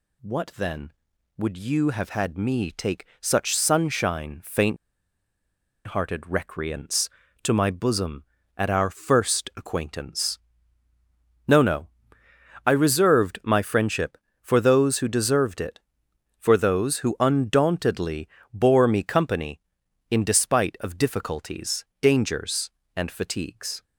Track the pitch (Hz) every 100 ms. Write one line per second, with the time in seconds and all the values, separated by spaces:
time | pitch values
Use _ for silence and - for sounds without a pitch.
0 | _ _ 104 131 - - 95 78 73 _
1 | _ _ _ - 107 90 107 151 147 113
2 | 92 107 95 82 110 127 87 - 104 92
3 | - _ - 123 - - - 156 165 -
4 | 101 82 76 73 - - 104 - _ _
5 | _ _ _ _ _ _ _ _ - 104
6 | 87 85 73 90 - - 80 73 71 -
7 | - _ _ _ - 110 98 92 123 104
8 | 87 71 _ _ _ - 98 95 95 -
9 | - 131 104 - - - - 87 76 -
10 | 69 - - - _ _ _ _ _ _
11 | _ _ _ _ - 147 117 73 80 _
12 | _ _ _ _ _ - - 139 151 135
13 | 190 139 95 - 110 104 98 117 110 -
14 | 82 _ _ _ - 123 120 131 139 131
15 | 123 117 107 143 127 90 82 _ _ _
16 | _ _ _ _ - 110 101 92 123 -
17 | 123 107 127 139 120 139 156 175 127 92
18 | 85 78 85 _ _ 101 127 131 123 104
19 | - 165 160 92 76 73 _ _ _ _
20 | _ 113 107 104 - 127 98 - 98 87
21 | 139 98 - 78 - 87 - - - _
22 | 139 135 110 76 - - - _ _ -
23 | 90 - 95 104 80 _ - - _